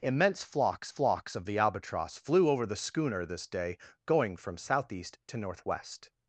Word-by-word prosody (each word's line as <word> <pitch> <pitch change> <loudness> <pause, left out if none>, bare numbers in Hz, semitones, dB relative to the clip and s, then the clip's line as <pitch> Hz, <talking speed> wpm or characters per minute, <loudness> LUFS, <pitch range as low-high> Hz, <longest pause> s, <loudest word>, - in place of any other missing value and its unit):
Immense 180 +10 +4
flocks - - 0
flocks - - 0
of 90 - -7
the 105 0 -2
albatross 105 -2 0
flew 170 +1 +6
over 120 -5 +2
the 105 0 -4
schooner 120 - -1
this 90 0 -7
day, 90 0 -4 0.3
going 145 - +3
from 85 -1 -9
southeast 90 +1 -2
to 115 - -8
northwest. 95 -4 -6
105 Hz, 160 wpm, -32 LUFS, 90-145 Hz, 0.3 s, flew